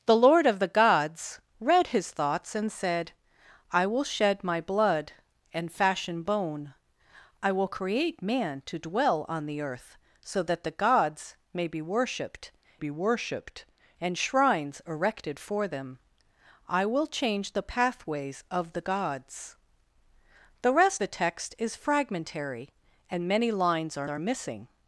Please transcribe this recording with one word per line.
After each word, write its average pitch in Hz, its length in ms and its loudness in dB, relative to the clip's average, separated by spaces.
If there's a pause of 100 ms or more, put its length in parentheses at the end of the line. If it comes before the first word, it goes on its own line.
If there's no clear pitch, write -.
The 226 80 8
lord 285 320 8
of 208 100 4
the 190 100 0
gods 170 720 2 (200)
read 330 280 4
his 196 220 -2
thoughts 151 460 -2
and 214 160 -2
said: 170 400 -4 (600)
"I 180 140 4
will 233 180 0
shed 202 400 0
my 170 160 -2
blood 180 520 0 (420)
and 165 180 -6
fashion 185 520 0
bone... 156 500 -4 (680)
I 196 80 2
will 190 160 0
create 240 520 -4
man 185 460 -4
to 170 140 -8
dwell 180 500 0
on 156 160 -4
the 147 160 -6
earth 131 360 -8 (220)
so - 220 -4
that 170 220 -2
the 160 100 -6
gods 196 600 0 (180)
may 175 140 -2
be 156 160 -6
worshipped 190 680 -4 (240)
be 147 180 -8
worshipped 180 720 -4 (340)
and 180 160 -2
shrines 190 720 0
erected 160 540 -4
for 208 280 -4
them. 135 300 -8 (720)
I 185 160 2
will 269 220 2
change 202 460 -2
the 196 100 -2
pathways 151 880 -2
of 175 220 -4
the 170 100 -6
gods..." 175 760 -6 (1040)
The 247 120 4
rest 359 300 4
the 196 80 0
text - 500 -4
is 220 200 -4
fragmentary, 160 960 -2 (380)
and 175 160 -2
many 220 280 2
lines 170 420 0
are 143 140 -4
are 147 140 -4
missing. 151 480 -6 (220)